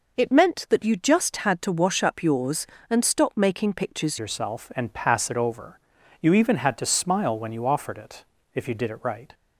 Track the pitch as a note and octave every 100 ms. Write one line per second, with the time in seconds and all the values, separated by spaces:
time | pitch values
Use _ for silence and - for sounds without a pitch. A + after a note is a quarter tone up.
0 | _ - A#3+ C4+ F4+ - - A3 G#3+ G#3
1 | - E4+ - - G#3+ F3+ - E3 F#3 -
2 | F#3 - E3 C3+ B2+ D#3 - - _ A#3
3 | - - D4+ - G3 F#3 G#3+ F#3+ - -
4 | D#3 - G#2+ - G#2+ A2+ - - A#2 -
5 | C3 A#2 - A#2+ A#2+ A2+ G#2+ - _ _
6 | _ _ D#3+ G3+ A3+ F#3 C#3+ - B2 -
7 | F3+ F#3+ E3 A2 A2 A2+ A#2+ C#3+ - G#2+
8 | A2 - _ _ _ C3 B2 G#2+ A#2 A2
9 | B2+ G#2+ C3+ - _